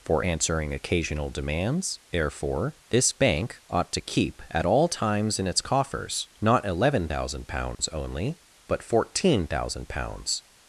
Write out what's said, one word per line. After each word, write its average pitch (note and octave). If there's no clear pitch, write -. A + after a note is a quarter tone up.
For D#2
answering D#2+
occasional D2+
demands, E2+
therefore, D2+
this A#2+
bank F#2+
ought F2+
to -
keep -
at D#2+
all C3
times G#2+
in F#2+
its -
coffers, -
not A2
eleven G2
thousand C2+
pounds B1+
only, D#2
but -
fourteen A2+
thousand B1+
pounds. G#1+